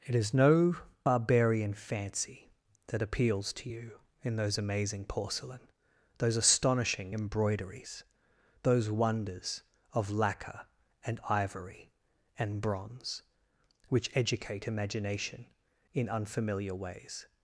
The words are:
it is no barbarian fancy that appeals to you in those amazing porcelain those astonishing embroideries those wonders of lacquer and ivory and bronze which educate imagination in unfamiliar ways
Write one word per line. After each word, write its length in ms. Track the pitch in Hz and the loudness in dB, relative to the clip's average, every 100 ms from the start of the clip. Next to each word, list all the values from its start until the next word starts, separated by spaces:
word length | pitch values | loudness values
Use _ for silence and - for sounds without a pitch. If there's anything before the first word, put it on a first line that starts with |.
it 120 | - | 0
is 180 | 120 107 | 0 2
no 440 | 135 139 160 175 170 - _ | 6 8 8 6 2 -10 _
barbarian 720 | 139 123 113 120 117 113 104 | 2 2 6 6 6 4 0
fancy 760 | 101 - 110 101 - - - - _ _ _ - | -6 -6 -6 -4 -4 -6 -10 -20 _ _ _ -6
that 160 | 107 | -2
appeals 500 | 107 - 117 101 101 | -2 2 2 2 -2
to 160 | - 123 | -8 -10
you 320 | 117 117 - _ _ | -10 -12 -16 _ _
in 160 | 123 110 | -4 0
those 200 | 104 104 | 0 0
amazing 460 | 101 101 101 101 | 0 0 -2 -4
porcelain 680 | 101 - 101 - 127 127 - _ _ _ _ _ | -6 -6 -4 -6 -8 -16 -20 _ _ _ _ _
those 180 | 117 113 | 0 4
astonishing 800 | - - 135 127 113 - 95 | 4 4 4 2 0 -4 -6
embroideries 920 | 107 104 107 104 104 90 - - - - _ _ _ _ _ | -4 -2 2 2 2 -4 -12 -14 -16 -18 _ _ _ _ _
those 280 | 131 123 107 | 2 4 2
wonders 720 | 107 113 110 98 92 - - _ _ _ | 2 2 0 -4 -8 -10 -10 _ _ _
of 180 | 117 101 | -4 -2
lacquer 560 | 104 107 95 - - - _ _ _ | 0 0 0 -12 -14 -16 _ _ _
and 160 | - 117 - | -8 -8 0
ivory 600 | 104 98 95 90 - - _ _ _ _ - | 0 0 -6 -14 -16 -20 _ _ _ _ -6
and 240 | 107 104 | -4 -2
bronze 640 | 107 95 107 127 - - _ _ _ _ _ _ - | -2 -2 -6 -12 -10 -12 _ _ _ _ _ _ 0
which 220 | 123 - | 0 2
educate 520 | 135 117 117 - 104 - | 0 0 -2 -4 -8 -4
imagination 800 | 107 104 110 101 101 - - 120 _ _ _ _ | -4 -2 -2 -2 -4 -6 -10 -18 _ _ _ _
in 160 | 139 113 | -4 -2
unfamiliar 680 | 110 104 - 110 98 98 | -2 -2 -2 -2 -2 -4
ways 520 | 92 92 90 - - - _ | -6 -8 -10 -14 -16 -16 _